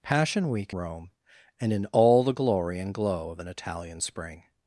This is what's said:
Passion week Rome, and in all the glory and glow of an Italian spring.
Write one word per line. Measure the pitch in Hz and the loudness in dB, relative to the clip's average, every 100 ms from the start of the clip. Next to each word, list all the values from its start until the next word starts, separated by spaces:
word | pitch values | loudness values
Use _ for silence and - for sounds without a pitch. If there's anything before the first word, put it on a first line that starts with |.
Passion | - 143 156 208 175 | 0 0 2 0 -2
week | 110 95 | -2 -4
Rome, | 92 87 82 82 _ _ - _ _ | -8 -8 -10 -16 _ _ -20 _ _
and | 117 | -2
in | 104 101 | -2 2
all | 113 117 123 | 6 8 8
the | 127 | 4
glory | 127 131 95 87 90 | 0 2 2 0 -4
and | 95 | -6
glow | 98 104 90 82 | -2 -2 -2 -6
of | 85 | -10
an | 87 | -12
Italian | 90 - 85 85 82 | -10 -10 -8 -10 -10
spring. | - - 82 82 _ _ | -10 -10 -12 -14 _ _